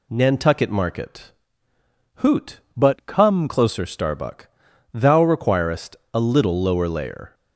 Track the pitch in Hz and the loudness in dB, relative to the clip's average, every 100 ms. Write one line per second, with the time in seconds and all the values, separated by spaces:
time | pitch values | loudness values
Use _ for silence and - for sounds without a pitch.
0 | _ 117 131 135 156 143 107 101 90 - | _ 0 0 2 2 2 0 -2 -2 -6
1 | - - - _ _ _ _ _ _ _ | -12 -14 -20 _ _ _ _ _ _ _
2 | _ _ 269 285 - - _ - 135 135 | _ _ 0 0 -4 -20 _ 0 0 0
3 | - - 214 190 156 - 117 - 87 - | -6 2 2 2 -2 0 0 0 -8 -6
4 | 80 71 62 - - _ _ _ _ 117 | -6 -6 -10 -12 -20 _ _ _ _ 0
5 | 135 156 165 160 - 92 82 82 - - | 4 4 2 0 0 0 -2 -6 -10 -20
6 | _ 117 117 135 107 87 95 90 85 80 | _ -2 0 2 2 0 -2 0 -2 -4
7 | 65 50 - _ _ | -8 -12 -18 _ _